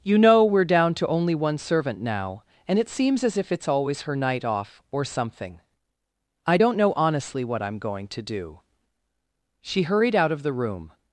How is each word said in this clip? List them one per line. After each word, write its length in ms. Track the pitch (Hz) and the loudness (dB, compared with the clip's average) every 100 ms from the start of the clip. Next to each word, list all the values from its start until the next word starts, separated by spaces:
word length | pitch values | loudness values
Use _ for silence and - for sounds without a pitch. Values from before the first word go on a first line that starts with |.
You 140 | 196 214 | 4 6
know, 260 | 226 226 | 8 8
we're 220 | 220 196 | 6 4
down 300 | 175 170 170 | 4 4 2
to 120 | 170 180 | 0 -2
only 280 | 165 170 | 0 0
one 240 | 160 151 151 | 0 -2 -4
servant 420 | - 165 139 95 | 0 0 0 -4
now, 400 | 120 104 95 98 _ _ - | -4 -4 -4 -8 _ _ -2
and 120 | 196 | -2
it 100 | 226 | -2
seems 340 | - 262 269 | -2 0 2
as 140 | 247 202 | 0 -2
if 140 | 185 | -4
it's 160 | 175 - | -4 0
always 340 | 139 139 143 | 0 0 -4
her 140 | - | -4
night 280 | 139 131 127 | -2 -2 -2
off, 380 | 123 104 101 - _ | -2 -4 -6 -16 _
or 140 | 139 | -6
something. 560 | 139 - 117 - 95 87 _ _ _ _ _ _ _ _ | -4 -4 -6 -6 -14 -14 _ _ _ _ _ _ _ _
I 140 | - | 0
don't 220 | 180 226 214 | 2 2 4
know, 160 | 202 | 0
honestly, 500 | - 160 147 - 135 | 2 0 0 -4 -6
what 200 | 120 117 | -4 -4
I'm 160 | 101 107 | -4 -6
going 280 | 110 98 101 | -6 -6 -8
to 140 | - | -12
do..." 380 | 107 104 82 78 _ _ _ _ _ _ _ _ _ _ | -8 -8 -8 -14 _ _ _ _ _ _ _ _ _ _
She 220 | - 190 | -6 -2
hurried 320 | 160 208 240 | 0 2 2
out 160 | 208 160 | 2 2
of 140 | 151 | 0
the 80 | 147 | -4
room. 400 | 123 117 92 80 _ _ | -2 -4 -6 -12 _ _